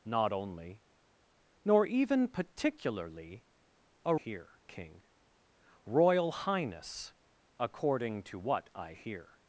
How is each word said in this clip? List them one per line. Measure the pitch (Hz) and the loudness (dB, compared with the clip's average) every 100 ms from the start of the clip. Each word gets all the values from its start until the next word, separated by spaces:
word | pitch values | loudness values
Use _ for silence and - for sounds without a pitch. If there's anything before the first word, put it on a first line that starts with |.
"Not | 110 113 107 | 0 2 2
only, | 98 98 85 85 101 _ _ _ _ _ _ _ _ | 2 -4 -8 -12 -14 _ _ _ _ _ _ _ _
nor | 202 208 | 4 4
even | 202 254 269 269 247 | 6 2 2 2 2
particularly, | - 175 - 302 302 131 101 85 80 82 95 _ _ _ _ _ _ | -2 -6 -2 -2 0 -4 -4 -6 -10 -14 -16 _ _ _ _ _ _
a | 170 | 0
hear | 160 113 98 82 - | 0 -2 -10 -12 -20
king, | - - 82 85 _ _ _ _ _ _ - - - | -16 -14 -14 -16 _ _ _ _ _ _ -20 -20 0
Royal | 127 175 180 170 | 6 6 6 2
Highness, | - - 196 135 82 - - - _ _ _ _ - | -2 -2 -2 -2 -8 -12 -14 -14 _ _ _ _ -4
according | 120 - 151 131 117 104 | -4 0 0 2 -2 -4
to | 95 98 | -8 -8
what | 104 113 - | -2 -2 -2
I | - 82 | -12 -12
hear. | 80 120 98 80 - | -10 -10 -10 -12 -20